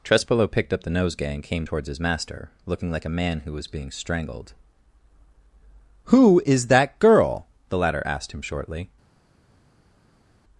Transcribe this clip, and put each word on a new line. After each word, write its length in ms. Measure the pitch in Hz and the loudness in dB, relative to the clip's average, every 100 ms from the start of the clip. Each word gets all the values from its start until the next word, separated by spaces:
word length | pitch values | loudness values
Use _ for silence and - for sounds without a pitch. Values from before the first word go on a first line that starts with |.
Trespolo 480 | - 110 - 120 101 | 2 0 2 0 2
picked 220 | - - | -2 -4
up 100 | 90 | -6
the 60 | - | -4
nosegay 460 | 87 90 - 73 | -2 -2 -4 -8
and 80 | 71 | -8
came 220 | - 85 | -6 -8
towards 260 | 76 80 69 | -4 -6 -8
his 100 | 71 | -6
master, 520 | 85 82 - - - _ | -4 -4 -8 -14 -18 _
looking 260 | - 87 87 | -8 -6 -4
like 140 | 80 | -6
a 60 | 80 | -6
man 300 | 85 90 80 | -4 -4 -4
who 100 | 73 | -8
was 160 | 76 - | -12 -10
being 240 | 78 67 | -12 -12
strangled. 640 | - - 85 73 60 53 _ _ _ _ _ _ _ _ _ _ _ - - _ _ | -14 -6 -6 -6 -12 -16 _ _ _ _ _ _ _ _ _ _ _ -20 -20 _ _
"Who 360 | - 247 240 175 | 2 6 8 6
is 240 | - 135 120 | 4 0 4
that 320 | 127 143 _ | 4 4 _
girl?" 480 | 220 208 73 52 - _ _ | 6 6 4 -4 -12 _ _
the 80 | 92 | -2
latter 260 | 85 73 | 0 -2
asked 260 | - 69 - | -6 -8 -10
him 100 | 76 | -14
shortly. 500 | - 73 - 80 92 _ _ _ _ _ _ _ _ _ _ _ _ _ _ _ _ | -10 -10 -8 -10 -12 _ _ _ _ _ _ _ _ _ _ _ _ _ _ _ _